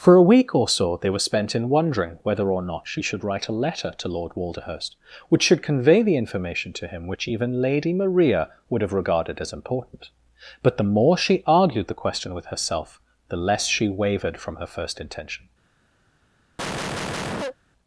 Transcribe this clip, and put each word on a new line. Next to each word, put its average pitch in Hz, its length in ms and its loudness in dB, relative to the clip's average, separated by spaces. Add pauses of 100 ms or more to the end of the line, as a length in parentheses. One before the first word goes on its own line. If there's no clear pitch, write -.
For 180 140 10
a 180 80 10
week 240 320 6
or 117 120 4
so 87 300 0
they 98 140 0
were 98 180 -2
spent 104 240 0
in 117 160 -2
wondering 127 540 0
whether 101 260 0
or 92 140 0
not 85 240 -8
she - 160 -8
should 101 200 -6
write 98 240 -4
a 113 120 -4
letter - 400 -4
to - 80 -8
Lord 85 280 -6
Walderhurst 87 600 -8 (340)
which - 140 4
should 165 180 4
convey 147 400 4
the 202 160 2
information 90 560 -4
to - 140 -10
him 85 180 -12
which 92 220 -6
even 123 340 -2
Lady 147 320 0
Maria 180 560 2 (180)
would 120 140 0
have 98 120 -2
regarded 87 460 0
as - 140 -8
important, - 560 -10 (540)
but - 140 2
the 101 140 0
more 123 260 4
she - 280 0
argued 156 400 2
the - 160 -10
question - 320 -4
with - 140 -10
herself, - 520 -6 (300)
the 95 80 -6
less 95 300 0
she - 220 0
wavered 101 500 -2
from - 160 -10
her 87 100 -10
first - 340 -10
intention. - 500 -14 (2500)